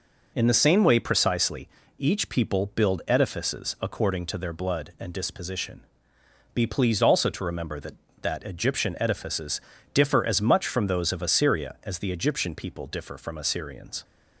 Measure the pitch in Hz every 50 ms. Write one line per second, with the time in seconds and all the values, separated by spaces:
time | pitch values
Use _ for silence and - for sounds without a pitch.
0 | _ _ _ _ _ _ _ 127 117 120 120 - - 143 175 208 208 160 120 117
1 | - - 107 - - 98 90 90 - - 80 67 67 _ _ - _ _ _ _
2 | 139 139 202 202 - _ - 131 110 - 104 95 101 101 - - 107 98 95 90
3 | - - 120 135 120 - - 85 82 - - 53 50 - - _ - - - -
4 | 113 98 92 90 87 85 - 90 85 85 82 82 92 92 90 80 73 - - _
5 | 98 92 87 95 90 - - - 87 90 95 90 - - 55 50 - _ _ _
6 | _ _ _ _ _ _ _ _ _ _ _ 120 117 113 - - 127 117 110 98
7 | 117 123 165 - - 101 - - 98 87 87 85 85 78 78 - - 82 - _
8 | _ _ _ _ - 98 80 76 - 107 90 82 - 127 135 - - 98 85 -
9 | 117 107 98 - - 80 - - 78 73 - - - - - - _ _ _ 131
10 | 143 139 - 120 92 - 101 - 104 117 165 190 - - - 127 107 95 92 90
11 | 87 - 95 85 87 82 - - 147 147 104 80 71 64 - _ - 110 95 -
12 | - 95 90 82 87 143 143 - - 87 78 - - 87 - - 71 71 - 87
13 | - - - - - 85 80 78 73 - - 87 78 71 67 57 50 - - -
14 | - _ _ _ _ _ _ _